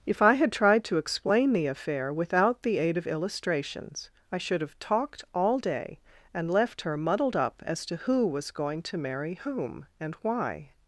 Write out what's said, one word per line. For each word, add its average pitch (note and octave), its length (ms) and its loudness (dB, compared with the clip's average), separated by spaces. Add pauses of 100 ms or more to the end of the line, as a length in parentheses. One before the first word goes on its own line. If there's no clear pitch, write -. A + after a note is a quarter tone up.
If - 160 0
I G#3+ 120 10
had C4+ 180 4
tried G#3+ 340 4
to E3+ 120 0
explain A#3+ 560 2
the E3 140 2
affair C#3 440 -4
without F#3 520 2
the A3 160 0
aid E3 180 0
of E3+ 80 -4
illustrations - 1040 -4 (220)
I F#3 60 -4
should F3 240 -2
have D3 180 -8
talked - 540 -2
all G#3 260 2
day D#3+ 400 -4 (340)
and E3+ 180 -2
left G#3+ 320 2
her D3+ 140 -2
muddled G3 380 0
up C3+ 300 -2
as - 220 -6
to E3+ 100 -6
who B3 300 2
was C#3+ 240 -4
going D3+ 320 -4
to - 140 -6
marry C#3+ 380 -4
whom, D#3+ 520 -6 (120)
and D#3+ 220 -6
why. D3+ 500 -4 (160)